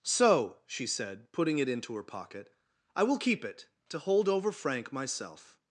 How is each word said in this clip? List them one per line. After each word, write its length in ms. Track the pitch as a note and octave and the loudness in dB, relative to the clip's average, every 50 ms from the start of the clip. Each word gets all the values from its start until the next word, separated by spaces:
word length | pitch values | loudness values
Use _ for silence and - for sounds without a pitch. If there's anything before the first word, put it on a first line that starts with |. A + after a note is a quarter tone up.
| _ | _
"So," 540 | - - - B3 A3+ F#3+ C#3 A2 F#2+ - _ _ | -2 4 6 8 8 8 6 4 -2 -6 _ _
she 220 | - - - B2+ | -12 -8 -6 -4
said, 440 | - - - A2+ G2 G2 G2+ A2+ _ | -4 -4 -4 -4 -6 -8 -12 -16 _
putting 280 | - - E3 D#3+ D#3 D3 | -2 0 0 2 2 2
it 100 | C3+ B2+ | 0 0
into 260 | B2 A#2+ A2+ - A2+ | -2 -4 -4 -8 -10
her 80 | G#2 G2+ | -10 -10
pocket, 460 | - - G2 F#2+ - - G2 G2+ - _ _ _ _ _ _ _ _ _ | -10 -12 -12 -12 -12 -14 -16 -16 -16 _ _ _ _ _ _ _ _ _
"I 80 | - G#3 | 0 2
will 160 | B3 C#4+ A3 | 2 2 0
keep 260 | - B3+ A3 - - | 2 0 0 0 -4
it, 220 | G#2 F2+ - - _ _ _ _ _ | -10 -12 -12 -20 _ _ _ _ _
to 100 | - D#3 | -12 -8
hold 280 | - F#3 G3 G3+ G#3+ | -2 2 2 4 4
over 240 | G3 G3 F#3+ F#3+ G#3+ | 4 2 2 0 -2
Frank 400 | - - - D3 C3 B2 G#2+ - | -4 -2 -4 -2 -2 -2 -4 -6
myself. 680 | C#3 C3 C3+ B2 - - A2 F2 D#2 - - - - _ _ _ | -8 -6 -6 -6 -6 -8 -8 -10 -12 -18 -20 -20 -20 _ _ _